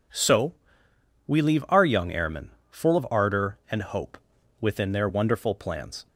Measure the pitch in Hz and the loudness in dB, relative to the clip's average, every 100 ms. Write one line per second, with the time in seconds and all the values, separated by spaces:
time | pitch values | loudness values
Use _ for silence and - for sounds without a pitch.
0 | _ - - 110 147 - _ _ _ _ | _ -4 2 2 2 -8 _ _ _ _
1 | _ _ - 151 151 156 - 190 180 107 | _ _ -2 0 2 0 4 4 4 2
2 | 87 82 80 78 67 _ _ - 160 170 | 0 -4 -4 -6 -12 _ _ 0 2 2
3 | - 113 101 101 101 - _ 107 92 101 | 0 0 2 0 -2 -6 _ -6 -4 -6
4 | 71 - _ _ _ _ 110 - 98 101 | -6 -16 _ _ _ _ -4 -2 -2 0
5 | 104 98 110 117 113 101 95 78 60 - | 0 0 0 0 -2 -4 -6 -8 -10 -16
6 | - | -18